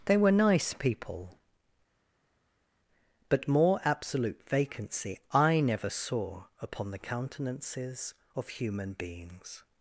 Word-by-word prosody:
They 200 - +6
were 205 -1 +7
nice 200 -3 +5
people, 95 - -4 1.9
but 135 -1 +2
more 165 +7 +5
absolute 140 -6 -1
vacancy 115 -8 -2
I 155 +3 +6
never 115 -8 0
saw - - -4
upon 100 -1 -8
the 100 -1 -9
countenances 130 +1 -6 0.2
of - - -6
human 100 -4 -5
beings. 90 0 -12
130 Hz, 105 wpm, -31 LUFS, 100-145 Hz, 1.9 s, were